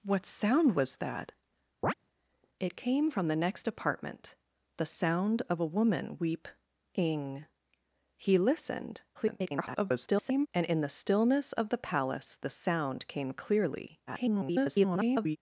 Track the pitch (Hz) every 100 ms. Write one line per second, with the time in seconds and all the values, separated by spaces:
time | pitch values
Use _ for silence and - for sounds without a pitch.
0 | 196 196 - - 208 277 311 165 131 -
1 | 151 120 - _ _ _ _ _ - -
2 | _ _ _ _ _ _ 185 - 247 269
3 | 311 220 165 156 175 - - - 151 -
4 | - - - - _ _ _ - 156 -
5 | 170 170 202 226 - 165 160 180 226 147
6 | 127 147 170 160 - - _ _ _ -
7 | 165 151 139 139 156 _ _ _ _ _
8 | _ _ - 185 202 320 - - - -
9 | _ - 220 - 185 139 - - 202 123
10 | - 202 - 269 294 180 170 160 147 -
11 | - 202 233 277 277 - 214 240 - 156
12 | 131 139 - - 135 - - 170 143 131
13 | - 147 131 131 - 208 175 - - -
14 | - - 247 208 139 175 277 - 196 180
15 | 233 254 208 156